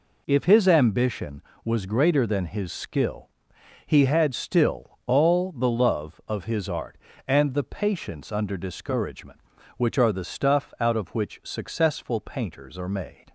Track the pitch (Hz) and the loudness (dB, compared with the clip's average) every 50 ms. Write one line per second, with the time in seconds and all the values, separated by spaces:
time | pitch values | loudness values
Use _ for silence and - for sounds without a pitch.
0 | _ _ _ _ _ - 143 139 - - 202 226 185 185 170 151 127 113 95 120 | _ _ _ _ _ 0 0 2 6 6 4 6 6 6 6 6 6 4 4 2
1 | 127 127 - - 92 76 71 73 _ - _ _ _ 113 113 113 92 92 104 120 | 0 0 -2 -4 -8 -10 -10 -12 _ -20 _ _ _ -2 -2 -2 -2 -2 0 2
2 | 147 175 160 143 120 98 104 98 92 82 78 110 98 87 - - - - - 143 | 2 4 4 2 2 2 0 0 0 -2 -4 -4 -6 -6 -6 -10 -12 -4 -2 0
3 | 127 90 62 55 - _ _ _ _ _ _ _ _ - - - _ - 156 147 | 0 0 -2 -8 -16 _ _ _ _ _ _ _ _ -20 -20 -20 _ 2 4 4
4 | 139 127 143 165 160 147 127 - - - - 175 147 92 69 58 60 - _ _ | 4 4 4 2 2 2 0 -6 -10 0 2 2 2 2 0 -4 -12 -20 _ _
5 | _ - 123 143 156 170 175 180 180 185 170 131 127 123 117 117 127 117 85 76 | _ 0 2 4 4 4 2 2 0 -4 -4 -2 0 0 2 2 2 2 2 0
6 | 76 78 - - _ - 110 101 87 113 117 107 92 95 90 82 65 58 _ - | -6 -10 -14 -18 _ -6 -6 -6 -4 -4 -4 -2 -2 -4 -4 -6 -6 -8 _ -20
7 | _ - - - _ - 135 143 147 143 127 143 139 _ - - 208 208 208 - | _ -20 -20 -16 _ 0 2 2 2 2 0 -4 -4 _ -6 -2 -2 -2 -2 -2
8 | - - 82 78 - - 107 107 107 92 101 90 87 92 - - - - 131 123 | -6 -8 -10 -10 -8 -6 -2 -2 -2 -2 -4 -4 -6 -8 -8 -8 -8 -4 -4 -2
9 | 104 76 69 - - 71 - _ _ _ _ _ - - - - 120 117 - 135 | -4 -4 -8 -12 -18 -20 -20 _ _ _ _ _ -20 -20 -4 -2 -2 0 4 4
10 | 123 113 95 92 85 - - - 143 139 143 143 - - - _ 117 117 110 110 | 2 2 2 -2 -6 -8 -6 -2 0 0 0 0 -2 -6 -6 _ -2 0 0 0
11 | 95 - - 113 104 - - - _ - - - 101 - - - 165 156 - - | -4 -4 -2 -4 -4 -4 -6 -18 _ -10 -10 -8 -8 -10 -2 0 0 0 0 -4
12 | - - 123 107 _ - - - 110 87 - - 67 67 73 90 90 92 101 98 | -6 -4 -4 -4 _ -6 -6 -4 -4 -4 -6 -12 -18 -12 -8 -6 -4 -2 -2 -4
13 | 80 65 - - _ - | -4 -8 -12 -20 _ -20